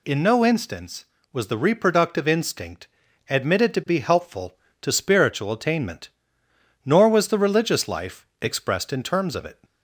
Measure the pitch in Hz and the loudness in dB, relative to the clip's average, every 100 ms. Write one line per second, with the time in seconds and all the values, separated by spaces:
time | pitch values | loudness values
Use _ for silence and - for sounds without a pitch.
0 | - 139 185 240 233 233 - 90 90 - | -2 0 2 4 4 2 -2 -12 -12 -18
1 | _ _ _ 131 104 110 147 185 - 170 | _ _ _ -6 -4 0 0 2 2 2
2 | 165 - 147 165 151 - 85 80 - _ | 0 -2 -2 -2 -4 -10 -14 -16 -20 _
3 | _ _ _ 139 131 196 233 185 - 170 | _ _ _ -2 0 2 2 0 -2 -4
4 | - 175 - 98 92 _ _ _ - - | 2 0 0 -12 -12 _ _ _ -4 -4
5 | - 196 131 - 101 110 156 160 110 - | 2 4 4 0 -8 -6 -4 -4 -6 -10
6 | - _ _ _ _ _ _ _ 131 160 | -20 _ _ _ _ _ _ _ 2 6
7 | 220 214 202 214 202 208 226 156 - 85 | 6 4 0 0 2 2 0 -2 -2 -6
8 | 90 - _ _ 113 - - 95 - 131 | -8 -14 _ _ -8 -6 -4 -4 -4 -8
9 | 120 185 190 104 78 - _ _ | -4 -4 -2 -6 -10 -20 _ _